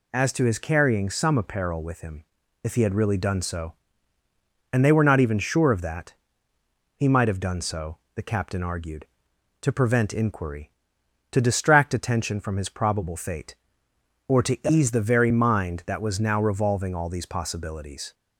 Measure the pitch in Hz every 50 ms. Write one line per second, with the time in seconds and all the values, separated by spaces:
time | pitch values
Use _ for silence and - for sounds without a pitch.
0 | _ _ - 127 135 127 - - 127 120 110 - - - 160 151 147 135 113 101
1 | 98 95 - - - 160 156 123 98 - - 104 92 87 85 80 80 82 82 -
2 | - 82 78 76 - _ _ _ _ _ _ _ - 117 - 123 113 101 95 104
3 | 110 104 101 95 92 101 98 95 90 - - 85 80 82 - _ _ _ _ _
4 | _ _ _ _ _ _ _ _ _ _ _ _ _ _ - 131 131 143 156 156
5 | 151 147 139 135 131 113 110 104 - - - 165 160 139 113 90 87 82 80 87
6 | - - _ _ _ _ _ _ _ _ _ _ _ _ _ _ _ _ _ _
7 | 143 135 135 127 120 110 98 92 98 92 90 87 - - - 80 78 78 80 _
8 | _ _ _ - 101 - 120 101 87 - - 92 90 87 87 87 80 80 78 76
9 | - _ _ _ _ _ _ _ _ _ _ _ - 139 - - 131 113 123 120
10 | 107 - - - 110 107 - - 85 76 71 73 73 _ _ _ _ _ _ _
11 | _ _ _ _ _ _ - 139 117 123 113 - - - 151 147 143 _ - 110
12 | - - 120 113 - - 104 104 - 107 98 98 95 - _ - 113 107 104 104
13 | 90 82 85 - - 98 87 76 - - - _ _ _ _ _ _ _ _ _
14 | _ _ _ _ _ - 135 127 - - 131 - - 151 156 160 147 117 117 120
15 | 104 110 123 120 120 117 113 117 117 120 113 101 92 87 87 82 - - 98 85
16 | 104 110 98 98 110 110 107 107 107 110 101 98 107 104 101 95 98 95 90 85
17 | 85 85 90 90 85 _ - 92 82 - - 85 82 80 80 78 73 73 69 65
18 | - - _ _ _ _ _